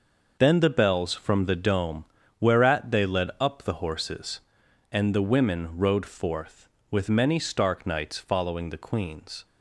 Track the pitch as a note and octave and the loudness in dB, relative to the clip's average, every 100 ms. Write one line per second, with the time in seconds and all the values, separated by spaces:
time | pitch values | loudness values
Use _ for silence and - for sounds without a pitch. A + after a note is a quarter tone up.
0 | _ _ _ _ C3+ E3+ D#3+ B2+ G#2 F2+ | _ _ _ _ 4 6 4 4 2 2
1 | F2 - - G2+ F#2 F2+ G2+ F#2+ E2+ D#2 | -2 -6 0 0 0 0 0 0 -2 -8
2 | - _ _ _ A2+ A#2 B2+ C#3+ A#2+ A2+ | -14 _ _ _ 4 6 6 4 0 0
3 | G2 F#2 F2+ - C#3 - - E2+ E2+ D#2 | 0 0 -2 -2 -4 -4 -8 -6 -6 -6
4 | - - - - _ _ _ _ _ G#2 | -8 -10 -12 -14 _ _ _ _ _ -2
5 | G#2 G2+ G2 C3 A#2+ F2 E2 E2+ G2 G2+ | 0 2 2 2 2 -2 -6 -2 0 0
6 | F#2 - F2+ D#2+ - - _ _ _ G#2 | -4 -8 -6 -6 -10 -20 _ _ _ -4
7 | F#2+ A2 C3 E3 - - F#2+ F2+ F#2+ D#2 | 0 2 2 0 -2 0 0 0 -4 -4
8 | D2+ - - F#2+ F2 E2+ E2+ D#2+ - A#2 | -6 -12 -4 -2 -2 -4 -8 -10 -6 -4
9 | F2 D#2 - - - _ | -4 -10 -16 -18 -20 _